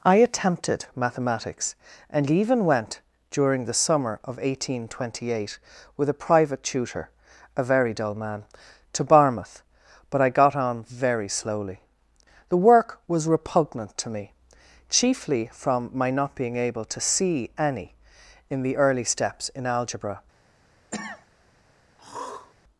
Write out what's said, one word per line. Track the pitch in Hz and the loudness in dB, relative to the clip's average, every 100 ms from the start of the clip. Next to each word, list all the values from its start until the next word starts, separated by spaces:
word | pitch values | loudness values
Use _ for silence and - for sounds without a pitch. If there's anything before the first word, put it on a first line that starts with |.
I | 185 | 6
attempted | 196 240 - 196 175 - 117 - | 6 4 2 -2 -2 -4 -4 -6
mathematics, | 127 123 - 123 113 101 - - - - - _ | -6 -6 -2 -4 -4 -6 -8 -10 -10 -20 -20 _
and | 151 139 | -4 0
even | 165 214 254 | 0 2 2
went | 175 127 110 - _ _ _ | 2 2 0 -14 _ _ _
during | - 139 131 | 0 2 0
the | 113 | -2
summer | 117 - 151 123 104 | -2 0 0 0 -6
of | - 123 | -10 -6
eighteen | 139 131 - 123 113 | -4 -4 -6 -6 -8
twenty | - 123 - 120 | -8 -8 -6 -4
eight | 113 101 - _ - - | -4 -6 -10 _ -20 -18
with | - 143 | -4 -2
a | 143 | -2
private | - 165 151 135 | 4 4 4 -2
tutor | - 135 120 90 78 _ _ - - | -4 -4 -4 -8 -12 _ _ -20 -10
(a | - | -6
very | 127 131 120 | 2 2 2
dull | 107 107 | -2 -6
man) | 104 107 104 104 - - - _ | -6 -8 -10 -12 -20 -20 -20 _
to | - | -6
Barmouth, | 135 156 143 113 87 - _ _ _ - _ | 6 8 8 2 -10 -20 _ _ _ -20 _
but | 139 | 2
I | 135 | 4
got | 127 139 | 6 4
on | 139 127 117 | 4 -4 -4
very | 110 123 127 117 101 | -12 -4 -2 0 -4
slowly. | - - 107 101 92 _ _ _ _ _ _ _ | -6 -4 -6 -6 -12 _ _ _ _ _ _ _
The | 180 | 4
work | 208 233 - - - | 8 6 6 -12 -4
was | 170 156 | -2 2
repugnant | 160 - 180 147 127 104 - | 0 2 0 0 -6 -10 -8
to | 120 | -8
me, | 107 98 _ _ - _ _ _ | -8 -12 _ _ -20 _ _ _
chiefly | - 247 262 - 127 113 | 0 2 0 -2 -2 -2
from | - 147 123 120 | -4 -2 -2 -2
my | 131 131 | -2 -2
not | 131 139 | 0 -4
being | - 120 | -4 -6
able | 120 123 117 | -2 -4 -4
to | 110 - | -10 -6
see | - - 190 151 110 | -2 0 0 -2 -6
any | - 151 123 87 _ _ _ - - _ | -2 -2 -2 -10 _ _ _ -20 -20 _
in | 135 | -4
the | 131 127 | -2 2
early | 139 127 | 2 2
steps | 117 - 110 - - | -2 -2 -4 -4 -12
in | 135 123 | -8 -4
algebra. | 120 120 98 104 95 _ _ _ _ _ _ _ - - - _ _ _ _ _ _ _ _ - - - - - _ _ | -2 -4 -6 -8 -8 _ _ _ _ _ _ _ -12 -10 -16 _ _ _ _ _ _ _ _ -20 -14 -14 -14 -20 _ _